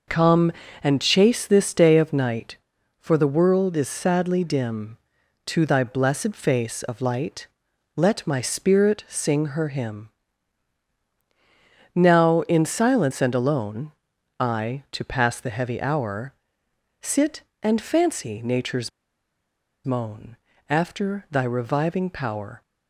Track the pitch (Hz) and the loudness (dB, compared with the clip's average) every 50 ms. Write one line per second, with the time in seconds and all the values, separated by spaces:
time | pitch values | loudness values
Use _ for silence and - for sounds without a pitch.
0 | _ _ - 165 165 165 170 170 170 170 - - - - - - - 143 139 127 | _ _ 0 2 4 4 6 4 4 0 -2 -6 -20 -20 -18 -4 0 0 0 2
1 | - - - 185 196 233 240 - - - 202 202 196 - - - 170 160 156 160 | 0 2 4 6 6 4 4 0 0 2 2 2 2 2 2 4 6 6 6 6
2 | 156 156 - 139 131 123 117 113 - - - _ _ _ _ _ _ _ _ _ | 4 2 -2 -2 -2 -2 -4 -6 -10 -14 -20 _ _ _ _ _ _ _ _ _
3 | _ - 165 147 156 139 139 160 175 185 185 185 196 190 170 156 131 - - - | _ 0 2 2 2 2 2 2 4 4 4 2 0 0 0 -2 -2 -2 -6 -2
4 | - 185 175 180 180 180 180 180 180 156 156 139 127 117 113 110 107 107 113 _ | 0 0 0 2 0 0 0 -2 0 0 -2 -2 -2 -2 -4 -6 -8 -10 -14 _
5 | _ _ _ _ _ _ _ _ _ - - 170 160 151 151 131 127 117 - 131 | _ _ _ _ _ _ _ _ _ -4 0 0 2 2 2 2 2 0 -2 0
6 | 131 131 147 - - 220 - - - 156 135 123 117 113 - - - - 117 - | 0 0 0 -2 -4 -6 -6 -2 0 0 0 0 -2 -4 -8 -10 -8 -10 -6 -4
7 | 127 123 123 123 151 190 _ - - _ _ _ _ _ _ _ _ _ _ 151 | -2 -2 -2 -2 -6 -8 _ -14 -18 _ _ _ _ _ _ _ _ _ _ 0
8 | 160 196 226 - - 170 143 131 117 - - - _ 196 190 196 202 208 214 - | 0 0 0 0 -4 -4 -4 -4 -4 -6 -8 -2 _ 2 4 4 4 2 0 -2
9 | - _ - - - 160 147 147 156 147 135 165 160 147 135 143 120 110 107 104 | -8 _ -10 -4 -2 0 0 0 0 -2 -4 -4 -6 -4 -4 -6 -6 -6 -8 -12
10 | 110 110 _ _ _ _ _ _ _ _ _ _ _ _ _ _ _ _ _ _ | -18 -20 _ _ _ _ _ _ _ _ _ _ _ _ _ _ _ _ _ _
11 | _ _ _ _ _ _ _ _ _ _ _ _ _ _ _ _ _ _ _ 175 | _ _ _ _ _ _ _ _ _ _ _ _ _ _ _ _ _ _ _ 4
12 | 175 180 170 170 165 165 165 165 - - 170 160 160 - - - 226 247 269 240 | 6 8 8 8 6 6 4 2 2 2 2 2 2 2 0 0 2 2 4 2
13 | 165 131 131 - 139 123 123 127 123 139 156 135 107 104 107 110 151 151 _ _ | 2 0 0 0 0 0 2 0 0 0 0 0 -4 -4 -6 -8 -10 -10 _ _
14 | _ _ _ _ _ _ _ _ 127 120 113 110 110 113 127 143 - _ - - | _ _ _ _ _ _ _ _ -4 -2 -2 -2 -4 -4 -6 -8 -12 _ -12 -12
15 | 123 - - 135 120 120 - - _ 127 98 117 - 117 120 - - 135 156 151 | -10 -6 -2 0 0 0 0 -4 _ -8 -6 -6 -6 -6 -6 -6 -4 -4 -2 -2
16 | 120 104 98 104 120 135 _ _ _ _ _ _ _ _ _ _ _ _ _ _ | -4 -4 -6 -8 -10 -12 _ _ _ _ _ _ _ _ _ _ _ _ _ _
17 | - - - 277 294 311 - - _ _ _ _ - 214 226 214 - - - 320 | -10 -4 0 0 0 0 -2 -12 _ _ _ _ -2 -2 -2 -2 -2 0 0 2
18 | 349 339 - - - 120 104 104 117 117 123 127 123 - - 127 113 - _ _ | 2 2 -2 -6 -10 -10 -10 -6 -4 -2 -2 -2 -2 -4 -6 -6 -6 -8 _ _
19 | _ _ _ _ _ _ _ _ _ _ _ _ _ _ _ _ _ 139 127 123 | _ _ _ _ _ _ _ _ _ _ _ _ _ _ _ _ _ -4 -4 -4
20 | 117 107 104 107 110 113 113 _ _ _ _ _ _ _ 143 160 170 - - - | -4 -8 -10 -16 -18 -20 -20 _ _ _ _ _ _ _ 0 0 0 -2 -6 -6
21 | 208 196 196 202 - _ - 135 127 123 120 123 120 107 147 143 156 170 - 190 | -6 -6 -6 -8 -10 _ -2 -2 -2 0 -4 -4 -4 -2 -2 -2 -2 -2 -2 -4
22 | 185 180 - - 135 113 107 104 101 101 117 - _ _ _ _ _ | -4 -4 -6 -6 -6 -6 -6 -6 -10 -12 -16 -20 _ _ _ _ _